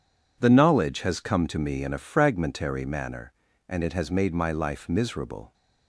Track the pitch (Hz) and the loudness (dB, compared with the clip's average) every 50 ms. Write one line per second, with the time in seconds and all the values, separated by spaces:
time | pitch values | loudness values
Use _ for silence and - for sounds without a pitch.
0 | _ _ _ _ _ _ _ _ 117 120 123 135 147 170 160 117 80 71 64 - | _ _ _ _ _ _ _ _ 6 6 8 8 8 6 6 4 2 0 -4 -4
1 | - 92 85 - _ - - 87 85 - - 80 76 73 69 67 69 69 69 67 | -4 -4 -4 -4 _ -2 0 0 0 0 -2 -4 -4 -2 -4 -4 -4 -4 -6 -8
2 | - - - 156 147 147 117 87 82 71 64 - 82 71 67 67 65 67 76 73 | -10 -2 2 2 2 4 2 0 -4 -4 -4 -4 -6 -4 -4 -4 -6 -6 -6 -6
3 | 65 62 62 60 60 - _ _ _ _ _ _ _ - 92 90 82 82 80 92 | -6 -8 -10 -12 -14 -18 _ _ _ _ _ _ _ -8 -4 -4 -4 -2 -2 -4
4 | 80 76 90 98 98 98 80 85 85 82 78 78 78 73 71 - - - 85 85 | -4 -2 0 0 0 0 0 0 -2 -2 -2 -2 -2 -4 -4 -8 -6 -2 -2 -2
5 | 120 113 - 78 65 57 58 52 55 - _ _ _ _ _ _ _ | -2 -2 -4 -8 -8 -8 -10 -16 -16 -18 _ _ _ _ _ _ _